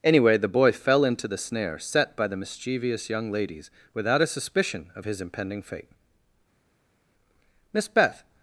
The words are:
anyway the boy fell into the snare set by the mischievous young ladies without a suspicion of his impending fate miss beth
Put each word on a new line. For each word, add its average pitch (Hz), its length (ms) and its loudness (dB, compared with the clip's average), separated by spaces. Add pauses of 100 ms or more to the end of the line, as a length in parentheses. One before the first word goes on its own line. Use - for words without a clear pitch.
anyway 135 320 6
the 104 120 0
boy 123 240 4
fell 135 340 2
into 120 220 -2
the 98 100 -6
snare 92 400 -6
set - 380 -2
by 107 120 -2
the 98 100 -6
mischievous 120 720 -6
young 110 220 -4
ladies 98 380 -6 (220)
without 117 300 0
a 160 40 4
suspicion 110 680 -4
of 104 120 -14
his 101 180 -6
impending 98 400 -8
fate - 280 -14 (1800)
miss 208 160 -2
beth - 340 2 (180)